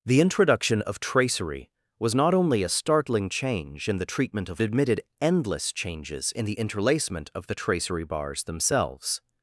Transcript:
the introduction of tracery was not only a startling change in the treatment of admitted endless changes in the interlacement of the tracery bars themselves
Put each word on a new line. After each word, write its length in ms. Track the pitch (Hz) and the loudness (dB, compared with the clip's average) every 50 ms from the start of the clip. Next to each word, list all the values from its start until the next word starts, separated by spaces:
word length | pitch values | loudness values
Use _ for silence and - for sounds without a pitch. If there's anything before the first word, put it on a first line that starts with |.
| _ | _
the 160 | - 127 139 | 4 6 6
introduction 640 | 165 185 - - 196 151 123 - - - 117 104 | 6 4 4 4 6 6 4 4 4 0 0 0
of 180 | - - 98 - | 0 -4 -6 -6
tracery 680 | - - - 131 127 123 - - 95 80 71 67 64 _ _ _ _ _ _ _ | -8 0 2 2 2 2 0 -2 -4 -4 -6 -8 -10 _ _ _ _ _ _ _
was 160 | 107 117 113 | -2 2 2
not 180 | 131 147 170 185 | 4 4 4 4
only 300 | 185 180 165 127 107 92 | 4 4 4 4 2 2
a 60 | 85 | 0
startling 600 | - - - - 156 156 143 - 120 107 98 92 | -2 -2 2 2 2 2 4 2 0 0 0 -2
change 580 | - - - 131 120 90 73 67 71 76 - | -4 -4 -2 -2 -2 -2 -4 -8 -10 -6 -4
in 100 | - 101 | -2 -2
the 80 | 90 90 | -2 -2
treatment 440 | - - - 135 - - 107 92 95 | -4 -2 -2 -2 -2 -2 -6 -6 -6
of 100 | 87 - | -2 -2
admitted 400 | 113 107 110 131 143 123 110 - - _ _ _ | -2 0 2 2 2 2 2 0 -2 _ _ _
endless 540 | 143 160 185 180 139 104 85 71 - - - | 2 2 2 2 2 0 -4 -4 -4 -6 -6
changes 580 | - - 92 82 78 71 - 76 67 67 - | -6 -8 -6 -8 -8 -8 -8 -8 -6 -6 -6
in 140 | - 123 110 | -4 -4 -4
the 100 | 104 104 | -4 -2
interlacement 760 | 104 113 104 - 104 98 123 151 156 - - 92 82 73 - _ | -4 -4 -4 -2 0 2 2 2 2 0 -4 -6 -8 -8 -8 _
of 140 | 92 87 | -10 -8
the 80 | - - | -6 -8
tracery 480 | - - - 95 85 - - 90 85 82 | -4 -2 -2 0 0 -2 -4 -4 -6 -4
bars 400 | 78 82 76 73 71 71 - - | -4 -4 -4 -4 -6 -6 -8 -8
themselves 760 | - 85 82 - - 139 127 87 65 65 - - - - - _ _ _ _ | -8 -6 -2 0 2 2 2 0 0 -4 -10 -6 -6 -6 -6 _ _ _ _